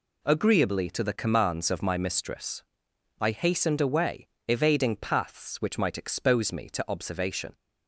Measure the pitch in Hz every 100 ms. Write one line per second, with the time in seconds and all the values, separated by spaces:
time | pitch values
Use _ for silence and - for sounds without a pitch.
0 | _ _ - 156 214 208 113 98 87 -
1 | 104 - 117 113 95 82 - 90 95 90
2 | 90 - - - - - _ _ _ _
3 | _ _ 110 107 175 180 165 147 139 147
4 | 160 67 - _ - 117 151 147 127 110
5 | - 135 - - - - 104 - 95 -
6 | - - 131 123 107 87 - - - 95
7 | - 85 95 - - _ _ _